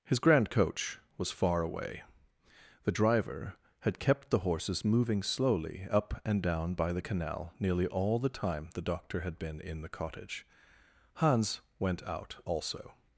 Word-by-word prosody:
His 130 - +2
grand 145 -8 +8
coach - - +1 0.2
was - - -1
far 85 -1 +2
away; 85 +2 -5 0.8
the - - +2
driver 110 0 +2 0.3
had - - -1
kept 140 0 +2
the 120 - +4
horses 90 +1 -1
moving 110 -2 +3
slowly 95 -7 +1
up 105 0 +1
and 105 -2 +2
down 85 0 0
by 85 0 0
the 90 - -2
canal 85 -2 -4
nearly 90 -2 +2
all 100 +5 +1
the 135 +2 +1
time 85 - -4
the - - -5
doctor 90 - -3
had 90 -2 -6
been 80 -1 -7
in 80 -1 -8
the 80 - -10
cottage. - - -7 0.7
Hans 120 -10 +3 0.2
went 90 -3 -1
out - - -7
also. - - -4
95 Hz, 160 wpm, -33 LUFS, 85-110 Hz, 0.8 s, grand